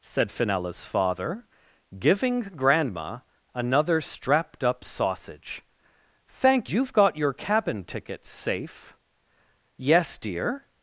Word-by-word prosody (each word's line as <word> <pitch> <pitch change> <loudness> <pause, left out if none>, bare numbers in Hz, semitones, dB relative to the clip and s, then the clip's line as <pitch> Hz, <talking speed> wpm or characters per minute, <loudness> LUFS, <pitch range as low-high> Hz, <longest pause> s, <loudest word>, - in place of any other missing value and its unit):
said - - -1
Fenella's 95 -6 -2
father, 160 - -2 0.5
giving 245 - +3
grandma 140 - +1 0.3
another 145 +7 +2
strapped 150 0 -1
up 125 0 +1
sausage. - - -4 0.7
"Thank 260 -3 +3
you've 260 +4 0
got 200 -6 +5
your 145 -2 +1
cabin 150 - -1
tickets - - -9
safe?" - - -6 0.8
"Yes, 160 +6 +3
dear." 110 - -4
150 Hz, 100 wpm, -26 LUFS, -, 0.8 s, got